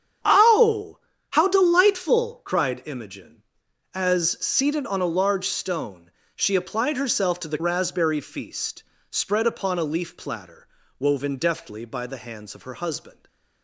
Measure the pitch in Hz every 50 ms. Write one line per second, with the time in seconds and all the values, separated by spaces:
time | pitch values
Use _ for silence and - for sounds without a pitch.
0 | _ _ _ _ _ 339 - 392 440 466 453 349 240 170 127 107 92 82 80 _
1 | _ _ _ _ _ _ - 294 359 370 370 392 370 339 339 349 381 415 403 -
2 | - 320 254 175 123 104 - - _ - 185 175 147 131 127 123 - 156 139 123
3 | 113 98 95 98 87 78 78 _ _ _ _ _ _ _ _ _ _ _ - 185
4 | 185 180 180 180 165 165 - - - - - - 277 285 285 302 262 220 202 185
5 | 185 175 165 180 190 202 202 190 196 - - - - 190 175 160 131 107 95 87
6 | 85 87 _ _ _ _ _ - - - 196 180 - - - 214 240 285 311 247
7 | 277 240 - - 196 180 175 - - 156 151 151 165 170 175 180 185 156 - 180
8 | 170 160 156 147 - - - 151 117 92 - - - - - - _ _ _ _
9 | _ _ - - - - 202 220 226 233 233 - - 190 180 175 165 147 156 175
10 | 175 - - - - 143 120 104 92 82 82 - - _ _ _ _ _ _ _
11 | 135 143 147 131 135 143 139 131 - 170 160 - - - 107 107 117 113 123 123
12 | 123 120 131 117 - 120 113 107 104 104 - 101 - 127 120 - 175 170 147 -
13 | - 98 - _ _ _ _ _ _ _ _ _